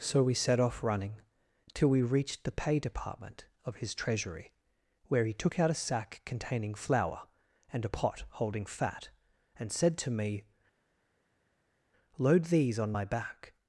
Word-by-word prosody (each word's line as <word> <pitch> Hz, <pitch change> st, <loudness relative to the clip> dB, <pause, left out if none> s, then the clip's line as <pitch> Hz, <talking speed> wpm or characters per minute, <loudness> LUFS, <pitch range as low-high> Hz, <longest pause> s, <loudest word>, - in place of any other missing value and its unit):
So 140 Hz, -3 st, +5 dB
we 130 Hz, 0 st, +3 dB
set 125 Hz, +1 st, +4 dB
off 120 Hz, -1 st, +2 dB
running 105 Hz, -1 st, -2 dB, 0.5 s
till 150 Hz, -, +5 dB
we 135 Hz, -1 st, +5 dB
reached 135 Hz, +3 st, +1 dB
the -, -, -3 dB
pay 150 Hz, 0 st, +1 dB
department 130 Hz, -4 st, -9 dB, 0.2 s
of -, -, -7 dB
his -, -, -5 dB
treasury, 100 Hz, -8 st, -3 dB, 0.5 s
where 115 Hz, -, +3 dB
he 110 Hz, -, -2 dB
took 180 Hz, -, -1 dB
out 160 Hz, -1 st, +6 dB
a 165 Hz, -, +1 dB
sack 115 Hz, -5 st, -3 dB
containing 115 Hz, -3 st, -4 dB
flour 105 Hz, +1 st, 0 dB, 0.4 s
and -, -, -3 dB
a -, -, -3 dB
pot -, -, -2 dB
holding 110 Hz, -2 st, -3 dB
fat -, -, -4 dB, 0.5 s
and 110 Hz, -4 st, -6 dB
said 170 Hz, -1 st, +3 dB
to 135 Hz, -, -2 dB
me, 105 Hz, -2 st, -3 dB, 1.7 s
'Load 160 Hz, +6 st, +6 dB
these 145 Hz, -10 st, +4 dB
on 105 Hz, -2 st, -1 dB
my 105 Hz, -1 st, -1 dB
back!' 95 Hz, -, -6 dB
120 Hz, 160 wpm, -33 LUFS, 105-140 Hz, 1.7 s, out